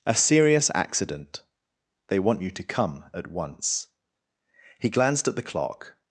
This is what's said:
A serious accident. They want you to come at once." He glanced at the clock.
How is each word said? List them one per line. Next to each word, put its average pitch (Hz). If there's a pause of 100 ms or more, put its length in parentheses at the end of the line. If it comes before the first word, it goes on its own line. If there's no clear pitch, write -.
A 117
serious 151
accident. - (640)
They 98
want 101
you 92
to -
come 78 (100)
at 87
once." 78 (920)
He 120
glanced 135
at 123
the -
clock. - (140)